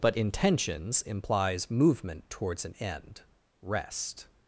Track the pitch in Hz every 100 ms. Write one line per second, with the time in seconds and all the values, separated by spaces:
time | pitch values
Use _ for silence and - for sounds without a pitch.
0 | 117 113 104 - 196 165 - 78 90 -
1 | - 101 - 104 95 90 - 117 160 123
2 | 92 82 - - 98 87 - - 101 78
3 | - - - _ _ _ 87 101 - -
4 | - - - _